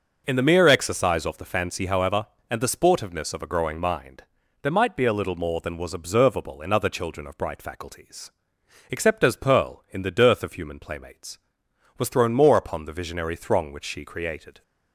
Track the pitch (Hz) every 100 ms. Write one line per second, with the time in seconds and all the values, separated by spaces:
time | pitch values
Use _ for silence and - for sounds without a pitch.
0 | _ _ - 127 135 180 170 131 - 92
1 | 92 85 78 - - 92 90 - 90 95
2 | 92 101 110 _ _ 120 123 - 175 180
3 | 98 85 73 82 78 87 80 78 87 80
4 | 67 67 _ _ _ _ 143 180 240 -
5 | 123 104 95 85 85 82 87 85 87 87
6 | 85 107 131 95 78 69 80 104 95 -
7 | 85 80 71 - 85 71 - 69 - -
8 | - - - _ _ _ _ _ _ 127
9 | 220 214 143 - 131 127 69 - _ 95
10 | 92 82 123 - 82 - 78 73 - 73
11 | 64 - - - _ _ _ _ _ _
12 | 123 131 117 120 147 107 - 80 78 80
13 | 85 85 82 85 - 101 76 73 - -
14 | 73 85 85 78 - - _ _ _